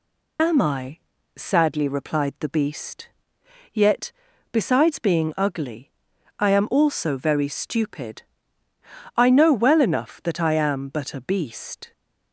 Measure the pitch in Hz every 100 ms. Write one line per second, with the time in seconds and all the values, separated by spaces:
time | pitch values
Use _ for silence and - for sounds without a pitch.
0 | _ _ _ - 330 311 160 135 131 151
1 | _ _ _ - - 180 160 147 143 139
2 | - 156 143 - 147 160 147 151 - -
3 | - _ _ _ _ - _ - 208 -
4 | - _ _ _ _ 226 - 262 320 -
5 | 208 165 160 - 196 175 135 110 131 _
6 | _ _ _ - 202 202 202 277 302 -
7 | 160 135 156 147 143 - - 226 214 -
8 | 117 113 _ _ _ _ _ _ _ -
9 | - - 247 254 320 233 233 320 233 131
10 | 117 - - 156 165 156 151 135 135 151
11 | 139 139 127 196 131 - - - - _
12 | _ _ _